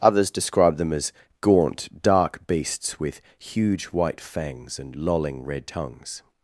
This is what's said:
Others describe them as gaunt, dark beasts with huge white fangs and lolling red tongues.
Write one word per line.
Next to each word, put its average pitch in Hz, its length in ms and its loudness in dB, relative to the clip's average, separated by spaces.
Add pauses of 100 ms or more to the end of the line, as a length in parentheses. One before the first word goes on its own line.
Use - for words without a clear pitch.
Others 101 300 6
describe 85 460 2
them 80 160 0
as 73 180 -4 (300)
gaunt, 87 600 2
dark 95 460 2
beasts - 520 -4
with 71 220 -6 (160)
huge 104 480 -2
white 85 360 -2
fangs 64 580 -10
and 67 160 -12
lolling 73 500 -2
red 69 260 -8
tongues. - 580 -10 (180)